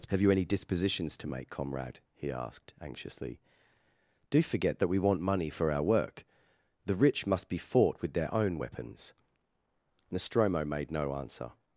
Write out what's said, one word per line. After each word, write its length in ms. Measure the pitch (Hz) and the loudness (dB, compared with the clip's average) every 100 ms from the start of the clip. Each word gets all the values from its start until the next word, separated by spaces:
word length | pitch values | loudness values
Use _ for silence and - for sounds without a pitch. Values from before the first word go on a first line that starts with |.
| - | -2
"Have 120 | 98 | 4
you 100 | 98 | 6
any 140 | 95 | 4
dispositions 720 | 85 98 - 87 95 - 78 - | 2 -2 0 0 0 0 -4 -6
to 100 | 76 | -8
make, 220 | 65 62 | -8 -8
comrade?" 500 | - 69 67 64 - _ | -8 -6 -6 -8 -12 _
he 160 | _ 71 | _ -6
asked, 440 | 64 58 - - _ | -6 -8 -12 -20 _
anxiously. 600 | 76 64 - - 62 60 _ _ _ _ _ _ _ _ _ | -12 -10 -12 -10 -10 -10 _ _ _ _ _ _ _ _ _
"Do 120 | 147 | 2
forget 360 | 165 107 85 - | 2 0 0 2
that 80 | 90 | 2
we 120 | 95 | 4
want 220 | 98 90 | 4 2
money 300 | 92 98 78 | 2 0 -2
for 200 | - 80 | 0 0
our 120 | 73 | 2
work. 420 | 80 110 62 - - _ _ _ _ _ | 4 2 0 -10 -20 _ _ _ _ _
The 100 | - | -4
rich 320 | 95 139 - 101 | 2 2 2 0
must 220 | 95 - | 0 0
be 80 | 87 | -8
fought 440 | - 127 92 - | 2 4 4 2
with 120 | 82 | -4
their 200 | 71 78 | -2 -2
own 260 | 110 104 80 | 0 0 -2
weapons." 560 | 64 - 58 53 - _ _ _ _ _ _ _ _ _ _ | -6 -8 -12 -12 -14 _ _ _ _ _ _ _ _ _ _
Nostromo 540 | 90 - 120 107 85 | -6 0 2 2 2
made 260 | 76 73 71 | -2 -4 -4
no 240 | 78 71 69 | -2 -2 -4
answer. 360 | 64 - 60 - _ | -8 -10 -10 -14 _